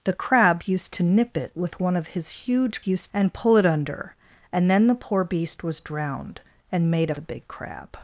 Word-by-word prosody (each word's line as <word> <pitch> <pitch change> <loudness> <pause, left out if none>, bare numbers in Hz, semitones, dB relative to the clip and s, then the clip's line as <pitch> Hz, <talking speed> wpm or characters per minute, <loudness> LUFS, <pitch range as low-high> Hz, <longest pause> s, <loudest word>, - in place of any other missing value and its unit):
The 190 - 0
Crab 180 -5 +4
used 185 -2 -3
to 180 - 0
nip 220 +7 +2
it - - -5
with 175 0 -6
one 180 -1 0
of 170 -2 -3
his 170 -2 -7
huge 250 -2 -2
used 185 -2 -3
and 195 -2 +1
pull 230 -1 +4
it 210 - +6
under, 150 -4 -1 0.4
and 180 0 +2
then 200 +4 +5
the 245 - +5
poor 200 -5 -1
beast 170 -2 -5
was 160 -2 -4
drowned, 150 -3 -7 0.3
and 170 -2 +1
made 165 -1 +1
a - - -2
the 145 - -8
big 165 +2 -12
Crab. - - -13
180 Hz, 215 wpm, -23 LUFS, 165-200 Hz, 0.4 s, it